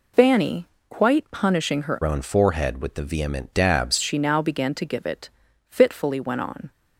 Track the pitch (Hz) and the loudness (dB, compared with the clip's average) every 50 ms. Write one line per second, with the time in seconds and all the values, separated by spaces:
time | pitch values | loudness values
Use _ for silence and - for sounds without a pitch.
0 | _ _ _ - 247 262 269 220 151 139 151 175 175 _ _ _ _ _ - - | _ _ _ 6 6 6 6 4 2 0 -2 -6 -8 _ _ _ _ _ -2 0
1 | 208 233 277 311 - _ - - - 196 185 165 - - 147 143 151 156 131 - | 2 2 2 0 -2 _ -6 -2 0 0 2 0 0 -2 -4 -4 -2 -4 -4 -2
2 | - 78 76 71 - - - 101 101 98 80 78 73 65 60 65 78 - _ - | -2 -2 -2 -2 -4 0 2 4 4 4 2 0 -2 -2 -4 -6 -8 -8 _ -8
3 | 73 71 80 78 73 71 71 67 62 - _ 90 92 95 82 69 64 62 - - | -6 -4 -4 -4 -2 -2 -4 -6 -8 -4 _ 2 2 4 4 2 0 -2 -4 -4
4 | - - - 147 147 147 151 156 156 160 147 - 131 135 151 - 175 151 - 117 | -2 -2 -2 -2 0 2 0 0 0 -2 -2 -2 -4 -4 -4 -6 -6 -6 -6 -6
5 | - 82 78 _ - - _ _ _ _ _ _ _ _ - - 254 - - - | -4 -6 -8 _ -12 -20 _ _ _ _ _ _ _ _ 4 4 4 4 4 -4
6 | - 147 135 135 120 127 123 123 - - - - - 143 _ _ _ _ _ | -4 -4 -2 -4 -4 -4 -4 -4 -4 -6 -8 -12 -14 -16 _ _ _ _ _